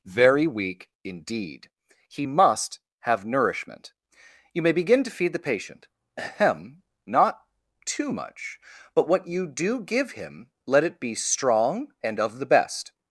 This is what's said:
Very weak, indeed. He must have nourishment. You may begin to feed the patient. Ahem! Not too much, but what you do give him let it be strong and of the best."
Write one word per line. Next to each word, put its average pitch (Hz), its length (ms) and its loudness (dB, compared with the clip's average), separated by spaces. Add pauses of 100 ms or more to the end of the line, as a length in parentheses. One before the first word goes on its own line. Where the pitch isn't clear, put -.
Very 127 420 4
weak, 101 420 -6 (140)
indeed. 90 640 -8 (400)
He 143 160 -6
must 139 560 2 (220)
have 110 240 0
nourishment. 117 680 -2 (600)
You 170 80 -2
may 165 100 4
begin 185 320 2
to - 80 -8
feed 175 220 -2
the 175 60 -6
patient. - 480 -6 (300)
Ahem! 131 680 -2 (220)
Not 151 360 2 (440)
too 294 280 -4
much, - 460 -12 (360)
but 151 140 2
what 185 180 0
you 175 200 -4
do 185 340 -4
give 233 320 -4
him 80 380 -16 (160)
let 143 180 4
it 170 160 -6
be 117 140 -6
strong 131 800 0 (100)
and 107 180 -4
of 110 160 -2
the 135 100 -8
best." - 460 2 (180)